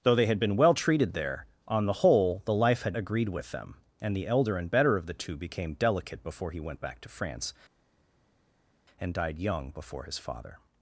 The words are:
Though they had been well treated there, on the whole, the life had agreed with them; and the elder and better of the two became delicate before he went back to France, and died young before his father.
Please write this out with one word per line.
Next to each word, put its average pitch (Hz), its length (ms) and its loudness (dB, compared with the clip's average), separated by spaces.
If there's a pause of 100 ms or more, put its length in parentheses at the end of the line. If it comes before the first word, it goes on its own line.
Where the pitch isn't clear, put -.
Though 120 120 6
they 117 100 6
had 107 140 2
been 104 180 2
well 160 160 8
treated 143 400 2
there, 69 320 -6 (220)
on 107 180 2
the 101 160 0
whole, 98 440 6
the 107 100 2
life 117 260 4
had 90 160 -4
agreed 107 340 -2
with - 220 -8
them; 57 240 -12 (260)
and 104 120 -2
the 95 120 -4
elder 110 320 2
and 87 120 -6
better 123 280 4
of 82 80 -6
the 85 80 -10
two - 240 -10
became 82 360 -8
delicate 98 480 -2
before 85 280 -8
he 82 100 -10
went 73 220 -10
back 67 180 -10
to - 80 -18
France, - 460 -10 (1500)
and 90 140 -6
died 82 240 -4
young 82 320 -4
before 69 320 -12
his - 160 -12
father. - 400 -12 (240)